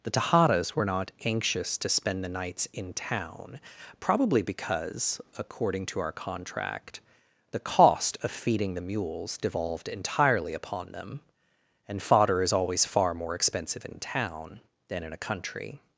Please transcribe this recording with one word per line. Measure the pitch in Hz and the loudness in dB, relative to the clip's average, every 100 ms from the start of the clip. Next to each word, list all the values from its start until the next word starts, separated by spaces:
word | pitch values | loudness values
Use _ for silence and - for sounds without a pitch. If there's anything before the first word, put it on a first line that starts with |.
The | - | 0
Tejadas | 113 - 170 160 90 90 | 0 6 8 8 6 2
were | - | 0
not | 101 92 92 _ | 0 0 -4 _
anxious | 117 113 - - 87 - | -2 0 0 -2 -2 -2
to | 101 | 0
spend | - - 95 | 0 0 -2
the | 92 | -4
nights | 90 92 - - | -4 -6 -6 -6
in | - 92 | -6 -8
town | - - 113 82 90 90 - - - - - | -8 -4 -4 -4 -12 -14 -14 -16 -20 -20 -4
probably | - 220 254 127 | 2 4 6 4
because, | 92 - - 85 85 - - - - - | 2 -4 -2 -2 -2 -4 -4 -4 -10 -10
according | - - 110 95 95 | -10 -2 -2 -2 -4
to | 104 | -4
our | 80 | -4
contract, | - - 90 90 - 50 - - - _ _ _ _ _ | -6 -8 -8 -6 -6 -4 -6 -12 -20 _ _ _ _ _
the | - | -6
cost | - - 156 80 - - | 0 8 8 8 -2 -2
of | - | -6
feeding | - - 110 98 | -2 0 2 0
the | 87 | -2
mules | 87 107 85 82 92 - | -4 -2 -2 -4 -8 -4
devolved | 101 90 82 82 - | -4 -2 -4 -4 -6
entirely | 113 - - 143 110 82 | -8 -4 4 4 4 0
upon | 80 - 98 90 | -6 -6 -8 -8
them | 90 90 143 _ _ _ _ _ _ - | -12 -10 -12 _ _ _ _ _ _ -8
and | 101 | -8
fodder | - 113 101 92 | 6 6 8 4
is | 92 | 4
always | 95 92 90 | 2 2 0
far | - - 90 | 2 2 2
more | 82 82 | 0 -6
expensive | 85 - 90 80 - | -2 -2 -2 -6 -8
in | - 85 | -10 -10
town | - 135 104 80 80 101 _ _ _ | -6 -4 -4 -6 -12 -14 _ _ _
than | 90 | -8
in | 82 | -6
a | 78 | -10
country. | - 98 - - - - _ | -6 -6 -6 -8 -10 -12 _